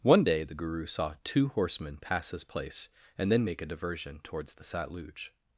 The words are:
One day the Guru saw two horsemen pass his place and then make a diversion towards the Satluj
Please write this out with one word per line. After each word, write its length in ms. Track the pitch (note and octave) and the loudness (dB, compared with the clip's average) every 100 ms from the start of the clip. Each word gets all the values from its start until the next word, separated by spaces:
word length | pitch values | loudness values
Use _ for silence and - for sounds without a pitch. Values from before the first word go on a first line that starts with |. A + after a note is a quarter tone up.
One 200 | A#2 G3 | 8 8
day 200 | F2+ D#2+ | 8 2
the 120 | D#2 | 0
Guru 320 | D#2+ E2 E2 - | -4 -4 -4 -4
saw 260 | - D#2 D#2 | -2 -4 -4
two 260 | - C#3 C#3 | 2 4 4
horsemen 480 | A2 F2 - D2+ C#2+ | 2 0 -2 -6 -10
pass 340 | - F2+ - | -2 -2 -2
his 120 | F2 | -6
place 460 | - - C#2 - - _ - - | -6 -6 -4 -4 -4 _ -18 -2
and 120 | G2 | 2
then 140 | A#2 | 4
make 180 | G#2+ E2 | 2 -4
a 40 | |
diversion 560 | D#2 E2 F2 E2 - D#2 | -8 -6 -6 -6 -8 -12
towards 320 | - D#2 D#2 | -8 -8 -8
the 80 | - | -10
Satluj 680 | - E2+ D2 F2 D#2+ - - _ _ | -6 -4 -6 -8 -10 -12 -16 _ _